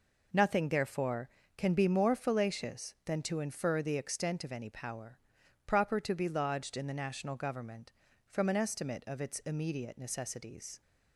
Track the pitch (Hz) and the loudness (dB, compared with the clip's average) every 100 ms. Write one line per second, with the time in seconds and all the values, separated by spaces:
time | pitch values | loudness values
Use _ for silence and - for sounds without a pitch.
0 | _ _ _ 185 202 190 156 151 139 - | _ _ _ 4 4 4 2 2 2 0
1 | 131 120 123 _ _ - 196 175 185 185 | 0 -2 -6 _ _ 0 2 6 6 6
2 | 208 247 - 220 202 - 117 120 - - | 4 4 2 4 2 0 -6 -8 -12 -12
3 | - 156 - 160 147 - 175 156 151 143 | -4 -4 -2 -4 -4 -2 0 0 0 -2
4 | - - 170 175 131 120 110 - 123 113 | -2 -4 -2 -2 -6 -8 -8 -8 -8 -8
5 | 110 - _ _ _ _ - 208 202 214 | -12 -18 _ _ _ _ 2 2 4 0
6 | - 180 175 156 143 139 135 127 139 139 | 0 0 0 2 0 -2 -4 -6 -4 -4
7 | 135 131 147 135 143 127 113 113 117 _ | -6 -6 -8 -4 -4 -4 -10 -12 -18 _
8 | _ _ _ - 190 196 220 - 143 113 | _ _ _ 0 2 2 0 -2 -4 -4
9 | - 135 139 - - 151 160 143 117 - | -6 -6 -6 -6 -4 -2 -2 -2 -6 -8
10 | 123 - 123 117 113 92 - - _ _ | -6 -6 -6 -8 0 0 0 -14 _ _
11 | _ | _